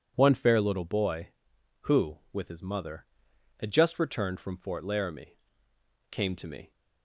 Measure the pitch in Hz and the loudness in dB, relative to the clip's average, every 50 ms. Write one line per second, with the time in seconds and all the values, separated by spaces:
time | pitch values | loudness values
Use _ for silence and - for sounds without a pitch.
0 | _ _ _ - 131 139 135 - - 120 117 110 104 101 95 95 87 85 - 107 | _ _ _ 4 6 6 6 6 4 4 4 6 4 2 0 -2 -4 -2 0 0
1 | 107 92 80 82 87 - _ _ _ _ _ _ _ _ _ _ - - 147 131 | 0 0 -2 -4 -8 -14 _ _ _ _ _ _ _ _ _ _ -2 2 2 2
2 | 90 78 78 _ _ _ - 98 92 - 90 80 82 92 101 98 82 78 78 - | 2 0 -6 _ _ _ -8 -8 -8 -8 -12 -10 -8 -6 -6 -6 -6 -8 -12 -12
3 | _ _ _ _ _ _ _ _ _ _ _ _ 117 107 - 151 165 170 - - | _ _ _ _ _ _ _ _ _ _ _ _ -8 0 4 4 4 4 2 -4
4 | 165 143 - - 101 92 90 90 - 98 92 87 _ 98 90 82 76 95 104 104 | -4 -2 -2 -4 -2 -2 -4 -6 -8 -10 -10 -8 _ -6 -6 -6 -4 -4 -2 -2
5 | 98 90 80 67 69 - _ _ _ _ _ _ _ _ _ _ _ _ _ _ | -2 -4 -6 -10 -14 -18 _ _ _ _ _ _ _ _ _ _ _ _ _ _
6 | _ _ - - 101 95 95 - - 82 71 57 - _ _ _ _ _ _ _ | _ _ -6 -4 -4 -4 -4 -6 -10 -12 -12 -14 -16 _ _ _ _ _ _ _